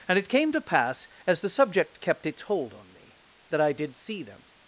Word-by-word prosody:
And 185 +1 +4
it 200 - -7
came 295 +5 +3
to 310 0 -1
pass, - - +1 0.2
as 180 -2 +3
the 200 - -2
subject 195 -2 +2
kept 160 -3 -2
its 155 - -3
hold 200 - -4
on 105 -4 -23
me, - - -26 0.3
that 155 - 0
I 150 -1 +3
did 150 -3 -6
see 220 -2 +1
them. - - -21
180 Hz, 230 wpm, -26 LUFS, 150-210 Hz, 0.3 s, And